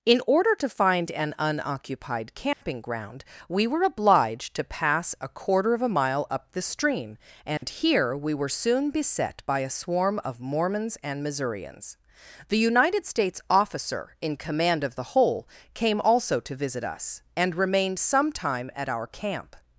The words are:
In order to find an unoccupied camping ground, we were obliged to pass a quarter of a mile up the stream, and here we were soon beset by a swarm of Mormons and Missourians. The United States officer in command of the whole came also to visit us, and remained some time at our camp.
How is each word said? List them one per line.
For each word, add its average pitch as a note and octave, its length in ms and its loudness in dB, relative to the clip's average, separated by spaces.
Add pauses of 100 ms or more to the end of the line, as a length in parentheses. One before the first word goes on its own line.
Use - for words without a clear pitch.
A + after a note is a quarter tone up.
In A#3 220 6
order F4+ 300 6
to C#4 120 -4
find F3+ 440 2
an D3+ 260 -2
unoccupied C3+ 960 -4
camping D#3+ 480 -6
ground, A2+ 420 -8 (240)
we G3+ 200 2
were D#4 160 0
obliged E3+ 720 4
to D3 80 -2
pass D#3 580 -2
a C#3+ 60 -8
quarter G3 480 2
of A#3 80 -2
a A#3 120 0
mile C3+ 360 2
up - 220 -6
the F#3 100 -4
stream, C#3+ 560 -4 (260)
and D3+ 240 -4
here D#3+ 480 2
we D3+ 160 -2
were C#3 160 -2
soon C4 400 0
beset - 560 -2
by C#3 140 0
a C3+ 100 -4
swarm F#3 560 -2
of A#2+ 140 -6
Mormons F3+ 640 -2
and C#3+ 180 -6
Missourians. B2 760 -6 (500)
The G#3+ 100 2
United B3 480 4
States - 420 -2
officer D3+ 760 0
in D3+ 160 -4
command D#3+ 460 0
of B2+ 120 -4
the - 180 -8
whole D3 340 4 (280)
came G#3+ 260 0
also A3 400 2
to C3 160 -8
visit B2+ 300 -4
us, - 360 -8 (140)
and F3+ 180 0
remained F#3+ 460 0
some C#4+ 320 2
time C3 420 -4
at C#3 140 -6
our A#2 180 -4
camp. - 480 -8 (240)